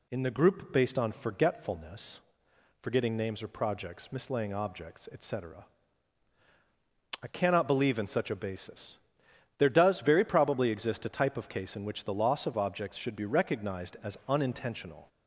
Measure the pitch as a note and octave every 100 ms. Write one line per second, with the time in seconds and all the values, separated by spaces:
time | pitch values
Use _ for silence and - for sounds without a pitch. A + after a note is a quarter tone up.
0 | _ B2 C3 A2+ F3 - - C3+ B2+ -
1 | A2 - A#2 G2+ D#3 - - F2 D#2 -
2 | - - _ _ _ _ _ _ B2 B2
3 | A#2+ A2+ A2 G#2+ G#2+ - A2+ G2+ F2 F2
4 | - C3 - B2+ G#2 G2+ G#2 - E2 -
5 | - - - G#2+ E2+ D2+ - _ _ _
6 | _ _ _ _ _ _ _ _ _ _
7 | _ - A#2 - F3+ F3 C#3 C3+ C#3 A2+
8 | G2 B2 - G2+ G2+ F#2+ - - - -
9 | _ _ _ _ _ _ C#3+ C#3 F3+ F#3
10 | - D#3+ G#3 E3+ C#3+ B2+ B2 G#2 A#2 G#2+
11 | - - C#3 - - - F#2+ G#2 G2+ G#2
12 | - G2 A2+ C#3+ D#3+ A2+ G2+ F#2 G2+ -
13 | B2 G#2+ G#2 B2+ - B2 G#2 F#2 F#2 -
14 | G#2+ - - C#3+ C3 A#2+ B2 A2 F2 D#2
15 | - _